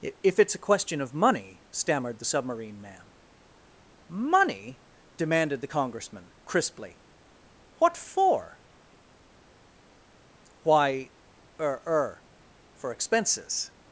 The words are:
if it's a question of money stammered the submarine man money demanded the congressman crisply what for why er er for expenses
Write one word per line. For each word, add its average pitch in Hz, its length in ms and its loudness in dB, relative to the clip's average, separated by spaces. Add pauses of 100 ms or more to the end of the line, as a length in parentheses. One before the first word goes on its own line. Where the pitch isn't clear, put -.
if 180 380 0
it's - 160 4
a - 40 -14
question 180 400 0
of 127 140 -4
money 143 560 0
stammered 123 500 -2
the - 60 -10
submarine 113 560 -4
man 98 300 -20 (960)
money 202 720 0 (340)
demanded 156 460 2
the 131 60 -6
congressman 113 680 -6 (120)
crisply - 540 -4 (800)
what 339 180 4
for 285 640 0 (2000)
why 143 480 2 (480)
er 139 260 -2
er 143 380 -2 (500)
for 127 180 -8
expenses - 800 -4 (200)